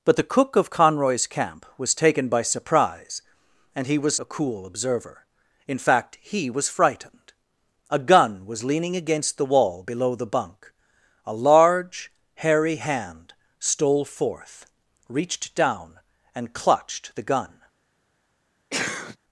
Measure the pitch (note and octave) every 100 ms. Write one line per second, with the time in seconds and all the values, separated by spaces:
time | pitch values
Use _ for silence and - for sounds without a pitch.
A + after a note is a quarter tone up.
0 | - D#3 - - C4+ G3+ F3 - D#3+ D3+
1 | C3+ B2 - - G2+ D#2+ - - B2+ -
2 | D#3+ D3 B2+ A#2+ A2 B2 - D#3+ G#2 E2
3 | - - _ _ _ _ _ C#3+ C3 D3
4 | D3 - - - C#3+ G#2+ F#2 F#2 B2+ A#2+
5 | - - _ _ _ _ - C3 - B2
6 | - - - G#3 C3 A#2+ - - D#3+ A2+
7 | - _ - _ _ _ _ _ _ D3
8 | B2+ F3+ B2 F#2+ F#2+ A2+ B2 D#3 F3 F3+
9 | D#3 D#3 C3+ - C#3 C#3 G#2 F2 F#2 A#2+
10 | B2+ A#2+ A#2 B2+ F#2 _ - _ _ _
11 | _ _ - A2 C3 D#3 E3+ F3+ F3+ -
12 | - _ _ - D#3+ D#3 D#3+ D3+ B2 C3+
13 | F#2+ D#2+ E2+ _ _ _ - - D3 C#3+
14 | C#3 - C3 E2 - - - _ _ _
15 | _ B2+ F3+ - - - D3 G2+ E2 E2
16 | _ _ _ B2 A#2 - - A2 - -
17 | - - A2 C3+ F#2+ _ _ _ _ _
18 | _ _ _ _ _ _ _ - - -
19 | - - _